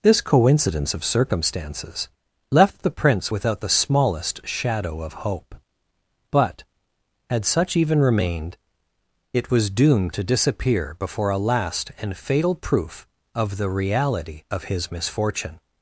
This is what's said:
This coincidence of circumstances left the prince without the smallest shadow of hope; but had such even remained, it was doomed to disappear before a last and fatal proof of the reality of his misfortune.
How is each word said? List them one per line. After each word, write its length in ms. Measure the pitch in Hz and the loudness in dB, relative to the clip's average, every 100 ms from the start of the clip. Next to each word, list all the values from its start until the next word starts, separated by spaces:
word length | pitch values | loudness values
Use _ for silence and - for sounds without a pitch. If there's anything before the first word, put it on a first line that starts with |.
This 160 | 208 226 | 6 4
coincidence 760 | - 135 120 147 - 78 73 | 4 4 6 4 2 -2 -4
of 80 | 82 | -4
circumstances 1040 | - 113 131 90 80 92 76 76 - - - _ _ _ _ | -2 0 0 0 -2 -4 -8 -10 -10 -10 -10 _ _ _ _
left 300 | 139 196 _ | 6 6 _
the 80 | 180 | -6
prince 460 | - 147 104 - | 2 2 2 -2
without 300 | 104 117 107 | -2 -2 -2
the 60 | 101 | -2
smallest 800 | - - 139 127 82 - - - | -2 2 2 2 -2 -8 -10 -10
shadow 560 | - 123 110 87 80 | -4 -2 -2 -4 -6
of 240 | 80 - 107 | -10 -6 -4
hope; 300 | 90 _ - _ _ _ _ _ _ _ | -6 _ -20 _ _ _ _ _ _ _
but 320 | 143 107 - - _ _ _ _ _ _ | 2 2 -4 -20 _ _ _ _ _ _
had 160 | 120 | -2
such 320 | - 165 185 170 | 0 0 2 2
even 220 | 156 156 | 2 4
remained, 580 | 135 107 92 82 82 - _ _ _ _ _ _ _ | 4 4 0 -4 -6 -12 _ _ _ _ _ _ _
it 160 | 123 - | -4 2
was 220 | 123 104 | 0 2
doomed 420 | 98 151 120 87 | 4 4 4 2
to 160 | - 95 | -4 -2
disappear 640 | 127 - - 135 107 73 80 | 0 0 0 0 0 -2 -8
before 300 | 95 - 101 | -8 -2 -2
a 140 | 98 | 0
last 460 | 104 120 90 - - - | 0 0 -2 -6 -10 -8
and 160 | 104 92 | -8 -8
fatal 380 | - 139 175 | -2 0 0
proof 540 | 175 - 120 80 - - _ _ | -2 0 0 0 -12 -20 _ _
of 240 | 117 107 98 | -4 -4 -2
the 100 | 101 | -2
reality 760 | 95 98 110 143 101 80 78 _ | -2 0 0 0 -4 -6 -14 _
of 180 | 95 - | -8 -4
his 220 | 92 - | -4 -4
misfortune. 680 | 87 - - 107 - 87 82 _ _ | -6 -6 -2 -2 -2 -10 -14 _ _